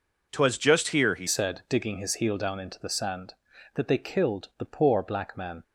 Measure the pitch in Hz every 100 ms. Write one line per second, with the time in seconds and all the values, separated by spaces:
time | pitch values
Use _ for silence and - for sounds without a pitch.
0 | _ _ _ - 135 113 139 156 - 156
1 | 120 90 90 - 95 87 _ 127 113 95
2 | 98 - 117 101 101 95 92 - 101 -
3 | 101 92 92 _ _ - - - 135 131
4 | - - 156 101 - _ 117 - 147 107
5 | 90 101 92 101 90 85 -